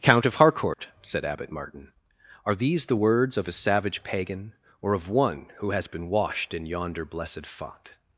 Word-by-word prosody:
"Count 120 - +7
of - - +3
Harcourt," 155 -1 +5 0.2
said - - -2
Abbot - - -6
Martin, 70 -1 -11 0.5
"are 105 0 +1
these 140 - +1
the 125 - +2
words 115 +3 +3
of 95 -4 -2
a - - -3
savage 100 +2 +1
Pagan, 95 +3 -5 0.3
or 100 0 +1
of 95 -1 -5
one 130 +4 +1
who 100 -1 -4
has 95 -4 0
been 85 +1 -9
washed 105 +2 0
in 80 -1 -6
yonder 85 -1 -5
blessed - - -6
font? - - -14
100 Hz, 185 wpm, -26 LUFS, 90-115 Hz, 0.5 s, Count